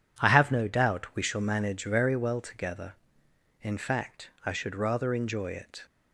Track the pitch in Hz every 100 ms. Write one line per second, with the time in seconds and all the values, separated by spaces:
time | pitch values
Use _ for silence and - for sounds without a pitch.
0 | _ - 110 139 143 127 107 123 127 90
1 | - - - 107 104 107 104 95 101 107
2 | 127 131 120 120 - - 90 90 95 -
3 | _ _ _ _ _ _ 110 104 - 127
4 | - - - _ - 92 101 98 107 120
5 | 127 120 117 110 92 90 - - - _
6 | _